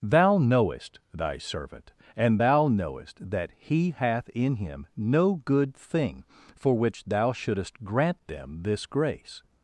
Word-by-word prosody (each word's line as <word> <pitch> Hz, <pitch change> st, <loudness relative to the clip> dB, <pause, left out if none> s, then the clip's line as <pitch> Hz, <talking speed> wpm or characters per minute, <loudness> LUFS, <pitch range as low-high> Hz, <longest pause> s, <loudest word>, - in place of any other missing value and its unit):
Thou 180 Hz, -, +6 dB
knowest 125 Hz, -5 st, +2 dB
Thy -, -, -4 dB
servant, -, -, -10 dB, 0.2 s
and 115 Hz, -1 st, +3 dB
Thou 145 Hz, +5 st, +6 dB
knowest 95 Hz, -, -3 dB
that -, -, -4 dB
he 170 Hz, +4 st, 0 dB
hath 120 Hz, -3 st, -1 dB
in 130 Hz, +3 st, 0 dB
him 70 Hz, -, -9 dB
no 155 Hz, -, +3 dB
good 140 Hz, -2 st, +1 dB
thing 140 Hz, -, -3 dB, 0.3 s
for 130 Hz, -4 st, +2 dB
which 115 Hz, 0 st, -1 dB
Thou 110 Hz, +5 st, +1 dB
shouldest 105 Hz, +1 st, -5 dB
grant 140 Hz, -, +1 dB
them 75 Hz, +4 st, -12 dB
this 105 Hz, 0 st, -2 dB
grace. -, -, -3 dB
120 Hz, 145 wpm, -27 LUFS, 105-140 Hz, 0.3 s, Thou